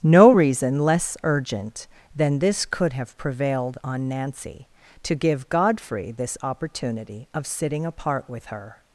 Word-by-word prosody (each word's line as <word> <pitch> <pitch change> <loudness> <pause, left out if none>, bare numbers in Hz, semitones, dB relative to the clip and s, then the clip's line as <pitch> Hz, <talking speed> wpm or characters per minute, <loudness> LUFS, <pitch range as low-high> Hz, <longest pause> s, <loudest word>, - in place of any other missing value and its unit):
No 180 +9 +11
reason 140 - +4
less 165 +2 +2
urgent 125 -8 -3 0.3
than 145 -2 +1
this 200 +2 +2
could 175 -7 -1
have 125 -3 -8
prevailed 135 -2 -3
on 130 0 -5
Nancy 135 0 -8 0.4
to 165 - -1
give 145 -3 -1
Godfrey 185 - 0
this 125 +1 -6
opportunity 125 -5 -7
of 150 -3 -6
sitting 155 0 -3
apart 150 -5 -5
with 120 -2 -12
her. 105 -2 -13
135 Hz, 140 wpm, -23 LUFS, 125-160 Hz, 0.4 s, No